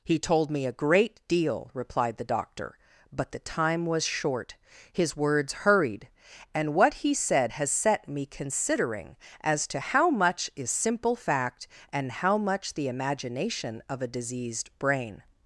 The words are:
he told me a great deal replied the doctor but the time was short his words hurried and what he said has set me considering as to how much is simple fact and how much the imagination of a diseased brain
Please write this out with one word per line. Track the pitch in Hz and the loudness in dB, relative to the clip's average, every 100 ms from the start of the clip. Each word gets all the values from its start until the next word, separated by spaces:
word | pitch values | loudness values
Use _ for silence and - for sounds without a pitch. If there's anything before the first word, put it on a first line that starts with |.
he | - 160 | 0 0
told | - 160 147 | 4 2 2
me | 147 | -2
a | 131 | -4
great | - 147 180 233 _ - | -2 4 4 4 _ 0
deal | 175 156 107 - | 2 2 -2 -6
replied | 131 120 - 120 110 | -10 -4 0 0 -2
the | |
doctor | 117 113 - - 73 - _ _ _ | -2 -2 -2 -10 -12 -12 _ _ _
but | 135 - | -8 -6
the | - | -8
time | - - 160 165 | -8 0 0 2
was | 170 160 | 0 0
short | - - 151 127 - - _ - - | -2 -2 -2 -2 -6 -18 _ -20 -8
his | - 165 | 0 0
words | 151 147 147 139 - | 2 2 2 0 0
hurried | 208 202 139 101 - _ - - - | 4 6 4 -2 -14 _ -20 -20 -6
and | 156 151 | -4 0
what | 151 254 - | 4 4 4
he | 294 | -2
said | 277 - 151 117 | 0 2 2 2
has | 143 143 | -2 -2
set | - 214 208 - | 2 2 0 -2
me | 143 | -8
considering | 139 - 139 - - 302 143 107 76 139 - - | -8 -8 -6 -4 -2 0 0 -2 -10 -20 -20 -6
as | - 151 - | -2 -2 -2
to | 139 | -6
how | - 269 349 | 0 2 4
much | 240 175 185 - | 4 2 2 -8
is | - 127 | -6 -4
simple | - 226 226 233 240 | -2 0 0 -2 -2
fact | - 139 123 _ - - - | 0 0 0 _ -20 -20 -6
and | 143 131 | -4 -4
how | - 180 214 | -2 2 2
much | 202 196 - | 2 -2 -4
the | - 139 | -4 -4
imagination | 123 135 143 123 123 208 - 127 113 - | -2 -2 -2 -4 -4 -4 -4 -6 -8 -8
of | 135 | -6
a | 123 | -4
diseased | 123 120 123 120 113 - _ | -6 -6 -6 -6 -6 -10 _
brain | 139 139 117 95 - _ | 0 0 -2 -10 -20 _